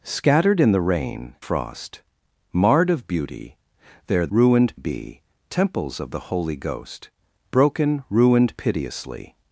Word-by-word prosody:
Scattered 170 +7 +2
in 115 -9 +6
the 95 -2 +2
rain 85 -8 -4
frost, - - -7 0.5
Marred 145 - +4
of 150 -9 -3
beauty, 80 -6 -7 0.5
there 85 -2 0
ruined 120 +2 +4
be, 65 - -9 0.3
Temples 190 +1 -2
of - - -8
the - - -9
Holy 85 -4 -3
Ghost, 70 - -9 0.4
Broken, 145 +1 +2
ruined 120 +2 +4
piteously. - - -6
120 Hz, 120 wpm, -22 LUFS, 90-145 Hz, 0.5 s, in